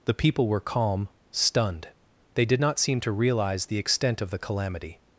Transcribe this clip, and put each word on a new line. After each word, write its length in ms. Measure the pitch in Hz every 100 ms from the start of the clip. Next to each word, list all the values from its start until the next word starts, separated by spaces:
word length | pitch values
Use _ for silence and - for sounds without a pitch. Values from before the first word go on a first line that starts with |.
The 80 | -
people 320 | 107 156 143 117
were 140 | 104
calm, 480 | - 123 110 98 101 _ _
stunned. 580 | - - 127 107 82 - _ _ _ _
They 120 | -
did 160 | 113 127
not 200 | 147 -
seem 200 | - 127
to 100 | 117
realize 540 | 101 120 117 98 95 -
the 120 | 104
extent 440 | - - 131 113
of 80 | 95
the 80 | 95
calamity. 640 | - 101 98 87 80 - _